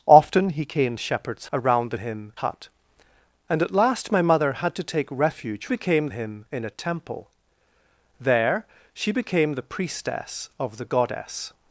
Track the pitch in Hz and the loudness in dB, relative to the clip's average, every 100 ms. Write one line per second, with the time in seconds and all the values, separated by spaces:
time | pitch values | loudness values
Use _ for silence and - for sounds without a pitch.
0 | - 151 - 190 190 151 147 156 127 117 | 10 8 10 0 0 -4 -4 0 0 -2
1 | - 123 - 110 - 139 123 120 120 107 | -4 -4 -4 -10 -6 -2 2 2 0 -6
2 | 117 107 104 - 123 - - _ _ _ | -6 -8 -12 -6 -6 -6 -20 _ _ _
3 | _ _ _ _ _ 160 160 190 240 247 | _ _ _ _ _ -2 2 2 2 0
4 | - 196 170 160 147 120 175 - - 160 | 0 2 4 4 2 -2 -4 -6 -4 -4
5 | 139 131 151 - 120 104 - 247 185 156 | -4 0 -2 -2 -8 -8 -6 -4 0 0
6 | 151 123 110 107 110 131 110 - 170 170 | 0 -6 -8 -10 -10 -8 -8 -6 -6 -6
7 | - 117 - _ _ _ _ _ _ _ | -8 -12 -12 _ _ _ _ _ _ _
8 | _ _ 127 120 113 196 - _ _ - | _ _ 2 4 4 0 -6 _ _ -6
9 | - 208 220 180 151 135 - - 185 - | -2 -2 0 0 2 -2 -8 -6 -6 -4
10 | - - - - - _ 131 107 120 127 | -6 -6 -8 -12 -14 _ -6 -6 0 0
11 | 120 - - - - _ _ | 0 -4 -8 -12 -12 _ _